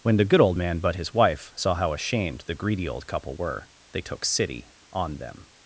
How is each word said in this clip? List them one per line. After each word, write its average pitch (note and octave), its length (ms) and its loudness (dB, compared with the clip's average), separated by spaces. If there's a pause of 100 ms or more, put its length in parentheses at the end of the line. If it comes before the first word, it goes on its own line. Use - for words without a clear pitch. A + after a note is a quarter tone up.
When A2+ 140 6
the G#2 80 6
good E3 160 6
old F#2+ 160 6
man F2 240 0
but E2+ 160 0
his E2+ 180 -8
wife G2 420 2
saw - 200 0
how E2 200 0
ashamed F2 520 -4
the E2+ 60 -6
greedy F#2+ 340 -2
old C2+ 200 -8
couple D2 280 -6
were, D2+ 340 -6 (240)
they F2+ 100 -4
took - 240 -8
city C2+ 420 -4 (240)
on E2 240 -4
them. C2 300 -14 (180)